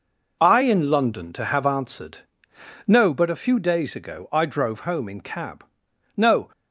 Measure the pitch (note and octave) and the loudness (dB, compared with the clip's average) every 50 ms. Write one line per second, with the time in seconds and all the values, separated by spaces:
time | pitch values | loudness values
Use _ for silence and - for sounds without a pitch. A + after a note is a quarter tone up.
0 | _ _ _ _ _ _ _ _ D#3+ F3 G#3 B3 C4+ B3+ G#3+ F#3 D3 C#3+ D3+ C#3+ | _ _ _ _ _ _ _ _ 4 4 6 4 4 2 2 2 2 2 2 2
1 | C3+ A#2 A2 G#2 F2 E2+ E2 - A2+ - C#3+ C#3+ B2+ C#3 C#3 C#3 C3 - - - | 2 0 -2 -4 -12 -12 -10 -8 -6 -2 -2 0 0 0 0 0 -4 -6 -10 -14
2 | - - - - _ _ _ _ _ _ _ - - - - - - - G3+ B3 | -14 -16 -16 -20 _ _ _ _ _ _ _ -20 -20 -20 -20 -8 2 4 4 6
3 | A3+ F3+ C#3 B2+ E3+ E3 E3 - - B3 B3+ A#3 E3 F3 E3+ E3+ D3+ B2+ - - | 6 4 2 2 0 0 0 -4 -2 0 0 0 0 0 0 0 -2 -4 -8 -12
4 | - - D#2+ E2 F#2 - - D#3 E3+ D#3+ - D3 C3 A2+ A2 - - E3+ F3 D#3+ | -12 -12 -12 -12 -10 -2 0 0 0 0 0 -2 -2 -2 -2 -6 -6 -6 -4 -4
5 | A#2 G2 G2+ G2 - - - F3 D#3+ G#2+ D2 - - _ _ _ _ _ _ _ | -6 -6 -10 -12 -12 -10 -10 -10 -10 -10 -12 -16 -20 _ _ _ _ _ _ _
6 | _ _ _ - G#3+ A#3 G#3 C#3+ F#2+ _ _ _ _ _ | _ _ _ 2 4 4 4 2 0 _ _ _ _ _